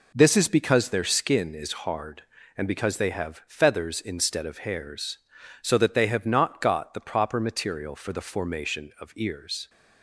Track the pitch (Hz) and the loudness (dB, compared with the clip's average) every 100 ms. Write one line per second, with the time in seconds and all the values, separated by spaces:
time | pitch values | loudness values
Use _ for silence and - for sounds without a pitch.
0 | _ 120 151 208 175 156 - 127 - 95 | _ 6 8 8 4 2 4 4 4 -2
1 | 85 - - 135 82 78 76 - - 78 | 0 -2 2 0 0 -8 -10 -8 -6 -6
2 | 78 76 _ - - - 98 98 110 - | -8 -16 _ -20 -16 -6 -4 0 -2 0
3 | 98 90 80 78 _ - 156 104 82 80 | -4 -2 -8 -10 _ 2 2 4 -6 -6
4 | 107 87 - 85 78 76 110 87 73 73 | -8 -4 -2 -2 -8 -8 -8 -8 -8 -10
5 | - - _ - - - - 117 110 123 | -10 -12 _ -20 -20 -12 0 4 4 4
6 | 110 117 110 123 160 - 120 82 - - | 2 0 2 2 2 0 0 0 -4 -14
7 | - 110 107 120 113 - 104 80 76 71 | -2 0 0 -2 -4 -4 -6 -6 -8 -10
8 | - 87 - 104 87 80 73 - 73 _ | -8 -8 -6 -6 -4 -4 -6 -8 -10 _
9 | 90 - 110 71 85 - - _ _ _ | -18 -6 -6 -6 -10 -12 -12 _ _ _